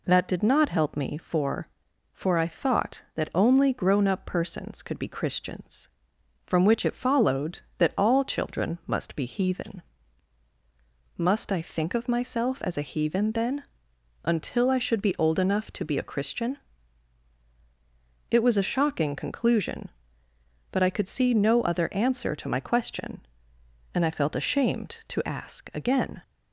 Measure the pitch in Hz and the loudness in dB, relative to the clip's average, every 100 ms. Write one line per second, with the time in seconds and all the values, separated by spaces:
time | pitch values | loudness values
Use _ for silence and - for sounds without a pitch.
0 | - 180 180 180 214 285 302 165 156 - | 4 2 2 0 2 4 2 2 0 0
1 | 135 151 - 160 139 139 - _ _ _ | -4 -6 -4 -2 0 -4 -8 _ _ _
2 | _ _ 190 170 165 - 269 226 - - | _ _ 0 0 -2 -2 0 0 -2 -10
3 | - - 156 - 220 262 277 254 180 202 | -12 -6 -2 2 4 6 4 2 2 4
4 | 196 185 - 175 165 - - - - 151 | 2 0 -2 -2 -2 -6 -10 -12 -8 -6
5 | - - 147 - - - - - - _ | -6 -4 -4 -4 -8 -12 -14 -18 -18 _
6 | _ _ _ _ _ 180 190 226 165 - | _ _ _ _ _ 4 6 4 2 0
7 | 247 285 165 135 151 - _ _ 165 - | 0 4 4 2 -4 -8 _ _ 0 4
8 | 208 262 262 - - - 104 170 - 104 | 2 2 0 -4 -4 -2 -2 -4 -4 -4
9 | - - 123 - 185 185 - - _ _ | -4 -6 -6 -2 -2 -2 -8 -14 _ _
10 | _ _ _ _ _ _ _ _ _ _ | _ _ _ _ _ _ _ _ _ _
11 | _ - 175 214 - 180 - - 156 233 | _ -2 2 2 0 -4 -2 -4 -2 -2
12 | - 240 247 233 247 262 185 160 147 151 | -2 -4 -2 -2 -2 -2 -4 -4 -4 -2
13 | 151 185 214 220 233 285 - _ _ _ | -2 0 0 0 -2 -4 -8 _ _ _
14 | _ _ - 165 - 240 247 262 - 220 | _ _ -2 -2 0 0 2 2 0 0
15 | 202 - 160 160 185 208 - - 160 143 | 0 2 2 2 2 0 -4 -8 -2 -2
16 | - - 139 - 233 285 _ _ _ _ | -2 -6 -6 -4 -4 -4 _ _ _ _
17 | _ _ _ _ _ _ _ _ _ _ | _ _ _ _ _ _ _ _ _ _
18 | _ _ _ 233 240 208 190 - 285 - | _ _ _ 2 4 2 0 0 0 0
19 | 151 143 - - 233 233 - - - _ | -2 -2 -6 0 2 2 0 -8 -12 _
20 | _ _ _ _ _ _ _ 190 185 - | _ _ _ _ _ _ _ 0 0 0
21 | 190 - 247 226 208 240 202 175 165 190 | -4 0 2 4 4 4 2 0 0 0
22 | 247 254 - - 131 123 - 240 - - | 0 0 -4 -4 -2 -4 0 0 0 -8
23 | - - - _ _ - - _ _ 175 | -8 -12 -16 _ _ -20 -20 _ _ 0
24 | 165 - 143 135 - 285 247 - - - | 0 2 0 0 -2 2 2 0 -8 -14
25 | - - - 143 - - - 156 180 269 | -8 -4 -4 -6 -10 -14 -10 -6 0 0
26 | - - _ _ _ | 0 -6 _ _ _